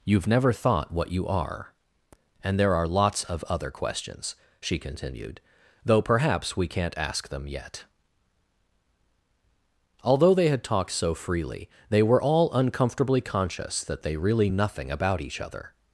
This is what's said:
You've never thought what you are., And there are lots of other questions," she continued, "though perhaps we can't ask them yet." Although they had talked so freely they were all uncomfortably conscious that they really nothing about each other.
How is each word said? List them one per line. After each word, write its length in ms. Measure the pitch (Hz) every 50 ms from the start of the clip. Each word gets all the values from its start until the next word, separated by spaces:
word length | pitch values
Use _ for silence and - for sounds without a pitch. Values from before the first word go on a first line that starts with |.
| _
You've 240 | - 101 101 85
never 260 | 107 110 127 131 131 110
thought 400 | - - 127 110 76 - - 87
what 180 | 82 - -
you 160 | 87 92 87
are., 460 | - 98 90 76 - - - - - _ _ _ _ _ _ _ _ - _ _ _ _ _ -
And 160 | 98 98 95
there 140 | 101 98
are 160 | 90 82 85 82
lots 360 | 85 98 101 104 - - -
of 200 | - 90 80 - -
other 200 | 90 73 73 65
questions," 640 | - - - 53 - - - - - - - - - _ _ _ _ _
she 160 | - - 90 -
continued, 640 | - - - - - 67 62 - 50 53 - - _ _ _ _ _ _ _ _ _
"though 160 | - 113 110
perhaps 560 | - - 117 113 143 156 101 80 - - -
we 100 | - 90
can't 300 | 78 - 95 87 85 -
ask 320 | - 78 - - - - -
them 180 | 69 71 71
yet." 380 | 71 69 69 - - - - - _ _ _ _ _ _ _ _ _ _ _ _ _ _ _ _ _ _ _ _ _ _ _ _ _ _ _ _ _ _ _ _ _ _ _ _ _ _ _ _ _ _ _
Although 320 | - 113 135 139 160 185 190
they 140 | 185 175 151
had 160 | 143 123 -
talked 280 | - 113 95 87 -
so 220 | - - - 85 80
freely 540 | - - - 87 85 78 64 55 - - _ _ _ _ _
they 120 | 107 104
were 200 | 110 107 123 -
all 280 | - 143 156 165 170 - -
uncomfortably 680 | 123 135 127 - - 131 117 - - 135 123 131 127
conscious 640 | - - - 98 95 90 - - - - - - -
that 200 | - 73 - -
they 120 | 78 78
really 320 | 78 85 101 113 113 104 98
nothing 400 | 92 98 104 107 - - 65 65
about 300 | 69 71 - 95 95 87
each 180 | - - - -
other. 320 | - - - 50 50 - _ _ _ _